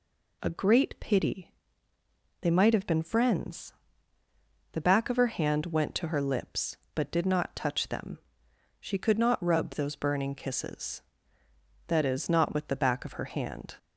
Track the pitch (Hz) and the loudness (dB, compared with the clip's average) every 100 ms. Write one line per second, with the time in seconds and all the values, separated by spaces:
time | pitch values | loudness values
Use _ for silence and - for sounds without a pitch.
0 | _ _ _ _ 185 170 196 240 277 - | _ _ _ _ -6 0 4 4 2 -6
1 | - 196 135 196 - _ _ _ _ _ | 0 2 2 -2 -10 _ _ _ _ _
2 | _ _ _ _ 175 170 214 220 190 160 | _ _ _ _ 2 4 6 4 2 0
3 | 160 226 254 185 - - - _ _ _ | 2 0 2 0 -2 -10 -16 _ _ _
4 | _ _ _ _ _ _ _ 160 180 202 | _ _ _ _ _ _ _ -2 2 2
5 | 226 247 240 - 151 147 165 160 151 - | 2 2 2 2 0 0 0 0 0 -2
6 | 160 156 139 131 - - - - _ - | -2 -2 0 -2 -4 -8 -8 -10 _ -4
7 | 147 170 185 185 - - 147 - - - | -2 0 0 0 -2 -4 -4 -4 -6 -6
8 | - - _ _ _ _ _ _ - 190 | -8 -14 _ _ _ _ _ _ -6 -2
9 | - 214 233 247 175 170 139 - 143 - | 0 2 2 2 2 2 0 -4 -4 -2
10 | 143 143 139 139 143 - - - - - | -2 0 -2 -4 -6 -6 -8 -10 -12 -12
11 | _ _ _ _ _ _ _ _ - 165 | _ _ _ _ _ _ _ _ -2 0
12 | 139 131 - 165 156 151 - 135 131 123 | 2 -2 0 2 2 -2 -4 0 0 0
13 | - - 123 147 120 58 - - _ | -6 -8 -6 -4 -6 -6 -12 -16 _